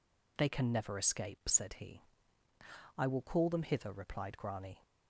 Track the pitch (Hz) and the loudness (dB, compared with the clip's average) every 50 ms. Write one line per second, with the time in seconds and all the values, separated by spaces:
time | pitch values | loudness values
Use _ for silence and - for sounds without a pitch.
0 | _ _ _ _ _ _ _ - 147 139 - - 131 117 117 113 104 - 104 98 | _ _ _ _ _ _ _ 0 2 2 4 2 2 4 2 0 0 -2 -4 0
1 | - - - - 107 101 98 _ _ - - - 101 92 - - 104 95 - - | 0 0 0 0 -6 -6 -8 _ _ 4 4 4 4 4 -8 -10 -12 -12 -12 -18
2 | - - _ _ _ _ _ _ _ _ _ _ - - - - - - _ - | -20 -20 _ _ _ _ _ _ _ _ _ _ -18 -16 -16 -16 -18 -14 _ 0
3 | 135 135 131 131 - - - 175 165 170 170 170 156 - 151 127 - 104 92 98 | 0 2 2 0 -2 2 4 4 4 4 4 0 2 2 0 0 0 -6 -8 -8
4 | 92 - - - 95 98 - - - 101 98 95 95 95 95 - _ _ _ _ | -10 -8 -6 -4 -4 -6 -6 -6 -6 -6 -4 -6 -8 -10 -12 -14 _ _ _ _
5 | _ | _